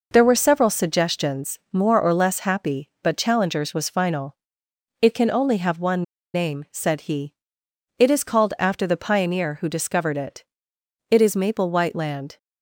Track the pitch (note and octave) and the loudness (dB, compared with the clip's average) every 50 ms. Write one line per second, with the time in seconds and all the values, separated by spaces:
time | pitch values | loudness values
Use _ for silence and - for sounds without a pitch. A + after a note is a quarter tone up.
0 | _ _ - A#3 A#3+ B3 B3 A#3+ - D4 D4 - B3 G#3+ - - - E3 - F3+ | _ _ 4 6 6 6 4 4 4 2 4 4 2 0 2 -2 -4 -2 0 0
1 | E3 E3+ - - - C#3+ C#3 C3+ C#3 - - _ _ _ - F#3 F#3+ A3 A#3 G#3 | 0 0 -2 -4 -4 -4 -4 -4 -8 -8 -12 _ _ _ -2 0 2 4 2 4
2 | - E3+ E3+ F3 F3+ F#3+ F#3 - - G3+ F#3 G3 - D3+ C#3 C3+ D3 _ _ _ | 4 2 2 2 2 0 0 -4 -4 -4 -4 -2 -4 -4 -6 -6 -8 _ _ _
3 | - E3 D#3+ - - A#3 A#3 A#3 G3+ E3 - D#3 D3 - - D#3+ D3+ - _ F3+ | -4 -4 -2 -2 -2 0 0 0 0 0 -2 -4 -4 -4 -4 -6 -6 -4 _ -2
4 | F3+ F3+ E3 C#3+ C3+ C#3 _ _ _ _ _ _ _ _ _ _ _ _ _ _ | -2 0 -2 -4 -6 -10 _ _ _ _ _ _ _ _ _ _ _ _ _ _
5 | - A3+ - - A#3+ A3 F3+ A#3+ C#4 C#4 A#3 F#3+ F3 F3+ E3 E3 F3 F3+ F#3 F3+ | 2 2 4 2 0 0 2 0 0 0 0 0 0 -2 -2 -2 -2 -2 -2 -2
6 | F3 _ _ _ _ _ - F3 F3 D#3+ C#3+ C#3+ D3 _ - - - E3+ D#3 D3 | -4 _ _ _ _ _ -4 -4 -2 -2 -4 -8 -12 _ -14 -4 -2 -2 -2 -2
7 | - - D#3 C#3+ C#3 D3 _ _ _ _ _ _ _ _ _ _ _ _ _ _ | -4 -6 -6 -4 -6 -10 _ _ _ _ _ _ _ _ _ _ _ _ _ _
8 | B3 B3+ D4 C#4 - - - A3+ G#3+ G3+ - - F#3 F#3 G3 - G3+ F3 F3 - | 4 4 4 0 -2 0 2 2 2 2 0 -2 -2 -2 0 -2 -2 -2 -2 -4
9 | - - G#3 G3+ F#3 F3 F3 F#3 F3+ D3+ D3 - - D#3+ - D#3+ - - - F3 | 0 0 0 0 0 0 -2 -2 -2 -4 -4 -4 -6 -4 -4 -4 -6 -2 -2 -2
10 | D#3+ D#3 D3 C#3+ C#3 - _ - _ _ _ _ _ _ _ _ _ _ _ _ | -2 -2 -4 -4 -6 -8 _ -18 _ _ _ _ _ _ _ _ _ _ _ _
11 | _ _ A3+ A3+ A3 G#3 - F#3+ F#3 G3+ A3 - F#3+ F3 E3+ F3 F3 E3+ - E3 | _ _ 4 4 4 4 2 0 -2 -2 -2 -2 -2 0 0 0 0 0 -2 -4
12 | D#3+ D3+ C#3+ C#3 C#3 D3 - _ _ _ _ _ | -6 -4 -6 -8 -10 -12 -16 _ _ _ _ _